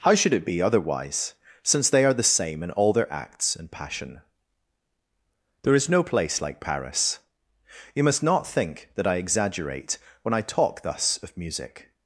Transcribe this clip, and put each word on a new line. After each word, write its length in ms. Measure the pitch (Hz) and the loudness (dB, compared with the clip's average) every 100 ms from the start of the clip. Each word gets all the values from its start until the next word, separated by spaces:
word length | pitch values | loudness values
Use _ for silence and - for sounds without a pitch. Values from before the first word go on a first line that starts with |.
How 140 | 180 | 4
should 180 | 208 185 | 4 4
it 120 | 110 | 2
be 180 | - 85 | 0 0
otherwise 720 | 95 113 78 67 69 - - _ _ - | 2 2 2 -4 -4 -6 -6 _ _ -8
since 260 | - 147 131 | -2 0 4
they 160 | 135 | 4
are 80 | 135 | 4
the 100 | 120 | 4
same 400 | 113 - 82 78 | 2 2 -2 -4
in 80 | 87 | -4
all 200 | - 104 | 2 4
their 200 | 110 - | 4 0
acts 420 | 73 - - - | -6 -10 -6 -4
and 140 | - 82 | -4 -10
passion? 520 | - 73 - 67 - _ _ _ _ _ _ _ _ _ _ _ _ _ _ | -12 -10 -8 -10 -14 _ _ _ _ _ _ _ _ _ _ _ _ _ _
There 140 | 127 | 2
is 140 | 139 139 | 2 4
no 120 | 180 | 2
place 400 | 175 117 80 - | 2 0 0 -2
like 180 | 73 67 | -4 -6
Paris. 600 | - 71 65 - - - _ _ _ _ _ - - | -6 -4 -4 -2 -2 -4 _ _ _ _ _ -20 -8
You 100 | - | 2
must 200 | 147 139 | 2 4
not 240 | 156 175 - | 2 0 0
think 420 | - 87 76 - | -2 -2 -6 -10
that 100 | - | -2
I 120 | 95 90 | 0 0
exaggerate 840 | 90 110 101 92 73 67 - - - _ | 0 0 0 -2 -6 -6 -8 -10 -10 _
when 100 | 113 | -2
I 80 | 113 | -2
talk 400 | 107 - 143 - | 0 0 0 0
thus 360 | 85 - - - | -8 -2 -4 -4
of 200 | - - | -8 -10
music. 540 | 85 - 64 - - _ | -8 -8 -10 -16 -20 _